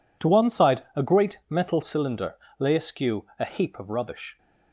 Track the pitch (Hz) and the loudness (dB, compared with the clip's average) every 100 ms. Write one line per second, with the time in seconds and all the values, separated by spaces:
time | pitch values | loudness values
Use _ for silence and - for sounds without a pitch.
0 | _ _ 160 202 233 - 156 220 - - | _ _ 2 4 2 4 4 4 -4 -6
1 | 143 190 202 - _ 160 170 165 - 151 | 2 2 2 -4 _ -4 -2 -2 -2 -2
2 | 139 113 92 - _ _ 135 160 - - | -2 -4 -6 -8 _ _ 0 0 -2 -2
3 | 131 107 _ - 123 - 180 - 98 113 | -2 -2 _ -8 -8 -4 -6 -6 -8 -6
4 | 113 - - _ _ _ _ | -6 -12 -16 _ _ _ _